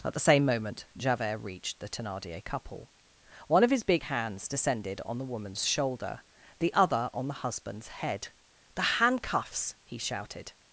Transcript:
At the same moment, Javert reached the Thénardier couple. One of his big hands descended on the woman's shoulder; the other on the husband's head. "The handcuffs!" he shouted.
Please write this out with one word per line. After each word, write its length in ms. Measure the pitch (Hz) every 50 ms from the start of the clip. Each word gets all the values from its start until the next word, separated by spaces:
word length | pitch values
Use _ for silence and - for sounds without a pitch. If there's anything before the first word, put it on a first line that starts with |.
| -
At 100 | 127 -
the 60 | 143
same 260 | - 175 151 139 143
moment, 400 | 135 120 113 107 104 - - - - _
Javert 420 | - 127 135 123 120 117 107 110 110
reached 400 | 110 104 92 90 - - - _
the 100 | - -
Thénardier 540 | - - 117 104 95 98 - 90 82 90 -
couple. 460 | - - 135 - - - - - - _ _ _ _ _ _ _ - - - -
One 160 | - 151 185 233
of 80 | 247
his 120 | 277 240 -
big 200 | - 180 156
hands 460 | - - 143 120 113 113 98 98 -
descended 540 | - 139 131 - 147 127 110 98 95 98 - -
on 140 | - 117 123
the 60 | 135
woman's 400 | 131 123 110 104 98 95 - -
shoulder; 560 | - - - 139 135 127 117 - 98 104 - - _ _ - - - - _
the 140 | 170 170 -
other 360 | 190 190 165 143 117 120 127 -
on 140 | 120 131
the 160 | 143 139 - -
husband's 460 | 123 - - _ 107 104 107 107 -
head. 400 | - - - 143 104 101 - - - _ _ _ _ _ _ _ _
"The 240 | 180 160 - - -
handcuffs!" 760 | 226 240 254 247 - - - 135 - - - - - - - _ _
he 120 | - -
shouted. 560 | 113 - - 123 101 104 - - 90 - - - _ _ _